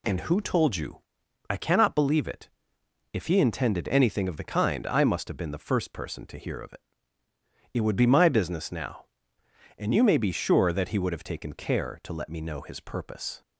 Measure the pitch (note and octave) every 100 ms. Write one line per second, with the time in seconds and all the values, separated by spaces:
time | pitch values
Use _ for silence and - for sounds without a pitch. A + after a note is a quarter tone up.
0 | - F#2 - F#3+ - F3 D#3 F2+ C2 -
1 | _ _ _ _ _ G2+ - F#3 A3 -
2 | C#3 D#3 F2 - - _ _ _ _ _
3 | _ F#2+ - G3 C3 - B2 F2+ D2+ C#3
4 | B2 - F#2 D#2 E2 F3 C3 C#2 - C3+
5 | C#3+ F2 - D2+ E2 D2 - B2+ - -
6 | B1+ - A1+ - - C2 A1 - _ _
7 | _ _ _ _ _ _ _ A#2+ A2 G2
8 | A#2+ C#3 F3 A#2 E2+ E2 - E2+ C2 -
9 | _ _ _ _ _ _ - _ G#2 E3+
10 | B3 D3+ G#2 - - B2 F#2 E2+ F#2 G2+
11 | F2+ E2 - E2 D#2+ - - A#2+ C2 G#1
12 | - E2 - D#2+ D#2+ D2 - D2 - F#2
13 | - - - - _